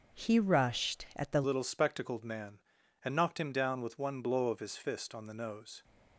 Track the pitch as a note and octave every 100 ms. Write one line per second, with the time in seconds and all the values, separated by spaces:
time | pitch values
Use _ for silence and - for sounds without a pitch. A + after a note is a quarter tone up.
0 | _ - - A3+ G3 D#3 B2+ - - -
1 | - - C#3+ D3 C#3 C3+ B2 - D3+ -
2 | B2+ A#2 A2+ A2 G#2 G2+ _ _ _ _
3 | C3 C#3+ E3+ - D3+ C3 C3 C3 A#2 -
4 | C#3 C3+ A#2+ B2+ B2 A2 G#2 - - A2
5 | - A#2 G#2+ G#2+ A2+ G#2 A2+ - _ _
6 | _